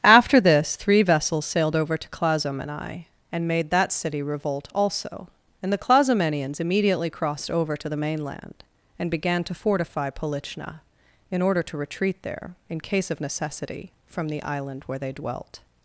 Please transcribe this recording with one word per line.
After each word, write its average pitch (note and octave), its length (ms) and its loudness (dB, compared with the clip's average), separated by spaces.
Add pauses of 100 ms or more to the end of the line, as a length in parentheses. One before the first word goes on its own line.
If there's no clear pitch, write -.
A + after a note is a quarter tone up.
After A#3 380 8
this D#3 360 4
three G#3 260 4
vessels D#3 420 2
sailed D#3 300 0
over D#3+ 200 0
to - 140 -10
Clazomenae, D#3 960 -4 (260)
and E3+ 160 -2
made E3 220 0
that F#3 240 2
city D3 300 -4
revolt C#3+ 520 -4
also; - 540 -2 (340)
and F#3+ 120 0
the D3 40 -2
Clazomenians F3 800 2
immediately F3 520 2
crossed D3 400 -4
over D#3 260 0
to D3 140 -8
the D3 80 -2
mainland D3+ 680 -6 (340)
and E3+ 120 -2
began F3 340 0
to F3+ 100 -6
fortify E3+ 600 -2
Polichna, D3+ 720 -8 (500)
in F3+ 100 0
order F3+ 220 2
to - 140 -8
retreat F3+ 440 -4
there, - 320 -10 (160)
in E3 100 -6
case F#3+ 300 -4
of D#3+ 100 -4
necessity, - 720 -8 (200)
from D#3+ 180 -6
the D3+ 140 -6
island C#3 440 -8
where C3+ 120 -8
they C3+ 140 -6
dwelt. - 480 -10 (240)